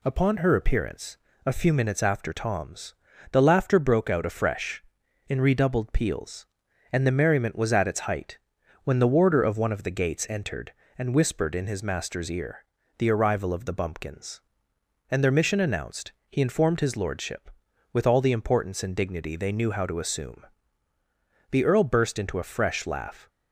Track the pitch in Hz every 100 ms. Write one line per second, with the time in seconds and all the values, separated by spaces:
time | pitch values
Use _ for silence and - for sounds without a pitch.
0 | 131 - 185 214 175 110 - 113 69 -
1 | - - _ _ - - 175 147 107 98
2 | 104 101 - - 117 92 71 85 - _
3 | _ - - 135 139 180 - 196 135 113
4 | - 87 85 - 90 - - - _ _
5 | _ _ _ 135 135 131 135 123 107 -
6 | 113 71 - - _ _ _ _ _ 131
7 | 135 131 160 147 113 110 113 110 95 -
8 | - 78 - - _ _ _ _ - 127
9 | 120 143 185 147 - 107 110 104 98 92
10 | 87 76 - 107 - 62 - _ _ -
11 | 123 135 160 - 80 90 98 98 104 90
12 | - 90 82 87 64 - _ _ _ -
13 | 117 107 107 104 95 87 - 87 85 80
14 | 71 78 - - _ _ _ _ _ _
15 | _ 135 135 139 165 202 175 87 64 -
16 | - _ _ - 127 - 160 170 143 107
17 | 87 69 - - - - _ _ _ 92
18 | 123 123 131 117 - 123 92 95 95 92
19 | 95 87 78 80 98 107 117 101 90 85
20 | 78 - 65 60 - _ _ _ _ _
21 | _ _ _ _ _ 131 135 208 147 117
22 | 113 - 101 92 - - 101 - 87 71
23 | 52 - _ _ _